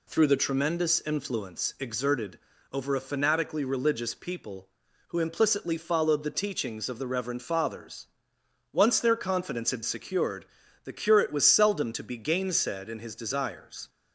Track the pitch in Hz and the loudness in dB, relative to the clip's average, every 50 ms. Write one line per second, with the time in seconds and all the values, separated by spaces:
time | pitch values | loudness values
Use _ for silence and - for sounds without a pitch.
0 | _ - - 160 156 135 143 139 - - 135 135 139 156 170 170 175 156 - - | _ -2 4 4 6 6 6 4 4 0 0 0 0 0 0 0 0 0 0 0
1 | - 160 151 147 - - 127 110 101 92 87 - - - - - 139 120 107 110 | 0 -2 -2 -2 -2 -2 -4 -4 -4 -6 -8 -6 -6 -6 -6 -6 -8 -6 -4 -2
2 | 131 143 143 131 110 92 - - _ _ _ _ _ _ - 139 120 139 139 131 | 0 0 2 0 -2 -6 -8 -16 _ _ _ _ _ _ -6 -6 -2 -2 -2 -2
3 | - - 143 135 143 147 160 160 160 - 156 156 139 127 135 127 131 151 143 117 | -2 -4 -2 0 0 2 2 0 -2 -4 -4 -4 -2 -2 -2 0 2 0 0 0
4 | 120 113 - _ - 175 180 175 - 107 98 95 95 _ _ _ _ _ _ _ | -4 -6 -6 _ -8 -8 -8 -8 -8 -10 -10 -10 -12 _ _ _ _ _ _ _
5 | _ _ - 170 165 156 - - 220 214 - 196 - 170 165 156 - - 175 160 | _ _ -2 0 0 0 2 2 4 4 4 -2 0 -2 -2 -2 0 0 2 2
6 | 160 156 151 143 135 147 - - 196 208 180 - - 123 110 110 107 - 120 113 | 4 4 4 2 2 -4 -4 -2 -4 -4 -4 -4 -4 -4 -6 -6 -6 -6 -6 -6
7 | 131 123 127 127 113 120 120 123 - - - 165 156 123 101 90 85 - - - | -4 -2 -2 -2 -2 -2 -6 -6 -2 0 0 0 2 0 -2 -6 -12 -14 -16 -18
8 | - _ _ _ _ _ _ _ _ _ _ _ _ _ - 156 202 240 233 - | -18 _ _ _ _ _ _ _ _ _ _ _ _ _ 4 6 6 6 6 2
9 | - 233 226 226 - 180 190 185 175 - 131 117 113 - 127 113 110 - - 113 | 2 2 2 2 0 -2 -2 0 -2 -2 -4 -2 -2 -2 -2 -2 -4 -6 -6 -6
10 | - - 185 180 156 113 98 95 - _ _ _ _ - _ _ _ 139 120 - | -8 -2 0 2 2 2 0 -6 -10 _ _ _ _ -20 _ _ _ -12 -10 -4
11 | - 214 220 208 170 - 147 147 - - - - 214 214 202 151 135 113 113 - | 4 6 6 6 6 4 0 2 4 4 6 6 6 4 4 2 0 -2 -2 -6
12 | 117 101 127 117 104 151 165 185 190 190 170 - - 120 101 95 98 104 113 110 | -6 -6 -8 -4 0 0 0 0 0 0 0 0 -2 -2 -4 -4 -6 -8 -8 -8
13 | 113 113 107 - 117 107 - 139 135 110 90 - - - - - - - _ _ | -8 -10 -10 -8 -6 -4 -2 -2 -2 -2 -4 -8 -16 -18 -16 -16 -16 -16 _ _
14 | _ _ | _ _